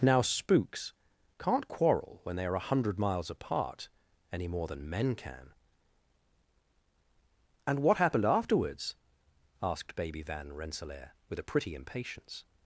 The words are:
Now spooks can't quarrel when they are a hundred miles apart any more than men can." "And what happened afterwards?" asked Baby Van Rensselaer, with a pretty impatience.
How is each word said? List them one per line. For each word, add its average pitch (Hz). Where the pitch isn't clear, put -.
Now 131
spooks -
can't 254
quarrel 117
when 90
they 92
are 90
a 92
hundred 110
miles 95
apart -
any 87
more 87
than 73
men 113
can." 65
"And 139
what 156
happened 147
afterwards?" 123
asked 90
Baby 80
Van 73
Rensselaer, 73
with 80
a -
pretty 90
impatience. -